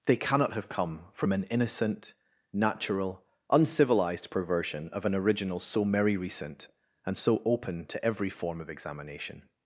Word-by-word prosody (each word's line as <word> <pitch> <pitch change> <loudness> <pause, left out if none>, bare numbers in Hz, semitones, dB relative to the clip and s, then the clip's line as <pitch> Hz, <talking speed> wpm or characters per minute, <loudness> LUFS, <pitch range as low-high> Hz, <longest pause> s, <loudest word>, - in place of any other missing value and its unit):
They 135 - +6
cannot 140 +1 +2
have 105 -2 -6
come 85 -3 -4
from 100 - 0
an 95 0 +1
innocent, 115 -2 0 0.4
natural, 95 -3 0 0.3
uncivilized 140 - +5
perversion 85 -3 -2
of 100 +3 -6
an 105 - +2
original 95 -2 +1
so 105 +2 +1
merry 100 0 +3
recent 85 -5 -4 0.4
and 95 0 -3
so 115 -2 +3
open 110 -8 -1
to - - -4
every 105 -4 0
form 85 -3 -6
of 80 - -13
examination. 75 0 -8
95 Hz, 150 wpm, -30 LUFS, 85-110 Hz, 0.4 s, They